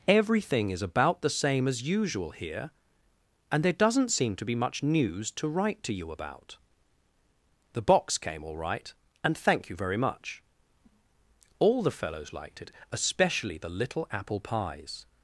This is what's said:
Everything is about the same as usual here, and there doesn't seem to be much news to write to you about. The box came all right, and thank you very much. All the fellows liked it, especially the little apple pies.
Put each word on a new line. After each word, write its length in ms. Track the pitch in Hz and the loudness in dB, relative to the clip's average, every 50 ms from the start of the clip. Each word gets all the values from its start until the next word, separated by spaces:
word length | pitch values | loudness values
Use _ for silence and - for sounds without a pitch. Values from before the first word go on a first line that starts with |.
| _ | _
Everything 640 | - 196 214 214 214 226 220 - - - 117 104 98 | 6 6 6 6 4 2 0 2 2 0 2 2 0
is 100 | 92 87 | 0 -2
about 400 | 98 92 - 123 127 160 180 _ | -4 0 2 4 4 4 2 _
the 80 | - 147 | -2 -2
same 380 | - - - 143 135 131 131 | 0 2 0 2 2 2 2
as 160 | 135 131 117 120 | 0 -2 -2 -4
usual 480 | 151 190 214 220 170 - 101 87 76 | -2 -2 0 -2 -2 -2 -4 -6 -6
here, 400 | - - 87 80 76 - 127 - _ _ _ _ _ _ _ _ _ _ _ _ _ _ _ _ | -8 -10 -10 -8 -6 -8 -8 -10 _ _ _ _ _ _ _ _ _ _ _ _ _ _ _ _
and 120 | - 151 156 | 0 2 2
there 100 | 185 170 | 2 4
doesn't 360 | - 214 220 233 269 262 226 | 4 4 4 6 4 2 2
seem 260 | - - 127 113 95 | 2 2 2 0 0
to 100 | - 113 | -2 -2
be 100 | 101 117 | -2 0
much 260 | 117 120 131 - - | 0 0 -2 -2 -2
news 500 | 139 143 160 160 127 95 82 98 110 - | 0 2 4 4 2 2 0 -4 -6 -6
to 160 | - - - | -6 -4 -6
write 360 | 151 151 180 202 214 - - - | -2 -2 0 0 -2 -2 -4 -6
to 100 | - 107 | -6 -4
you 180 | 90 82 80 | -4 -6 -8
about. 480 | 78 - 78 73 69 - - - - _ _ _ _ _ _ _ _ _ _ _ _ _ _ _ _ _ _ _ _ _ _ _ - | -8 -8 -8 -10 -10 -14 -18 -20 -20 _ _ _ _ _ _ _ _ _ _ _ _ _ _ _ _ _ _ _ _ _ _ _ -8
The 80 | 120 | -2
box 360 | 101 - 185 180 - - - - | 6 6 6 6 6 0 -6 -4
came 260 | - - 78 78 78 | -4 -6 -6 -6 -8
all 120 | 80 78 | -8 -6
right, 360 | 80 80 85 101 - - - - _ _ _ _ _ - | -4 -2 -2 -4 -4 -6 -14 -20 _ _ _ _ _ -2
and 120 | 156 160 | -2 -2
thank 340 | - - 208 175 - - - | 2 2 2 2 2 -2 -8
you 60 | 98 | -6
very 220 | 85 101 92 95 110 | -4 -2 -2 0 0
much. 440 | 135 117 - - - - - - _ _ _ _ _ _ _ _ _ - _ _ _ _ _ _ _ _ _ _ - _ _ _ | 0 -2 -2 -4 -12 -14 -14 -14 _ _ _ _ _ _ _ _ _ -20 _ _ _ _ _ _ _ _ _ _ -20 _ _ _
All 240 | 160 202 247 262 | 4 6 6 4
the 100 | 202 143 | 2 0
fellows 400 | - - - 85 80 78 76 - | 0 0 -6 -6 -6 -8 -10 -10
liked 300 | - 73 73 - _ - | -10 -12 -12 -12 _ -16
it, 100 | 85 - - - - _ | -16 -16 -18 -20 -12 _
especially 680 | - - - - - - 185 175 - - - 104 80 80 | -4 -2 -2 -2 2 2 2 2 2 -4 -4 -4 -6 -6
the 100 | - 87 | -8 -8
little 400 | 87 92 123 - - 165 - _ | -4 -4 -4 -2 -2 -8 -6 _
apple 280 | - 101 - - 107 101 | -6 -6 -4 -4 -6 -6
pies. 640 | - - 117 110 98 85 71 71 71 - - - - _ _ _ | -4 -4 -4 -2 -2 -4 -8 -10 -14 -14 -16 -16 -16 _ _ _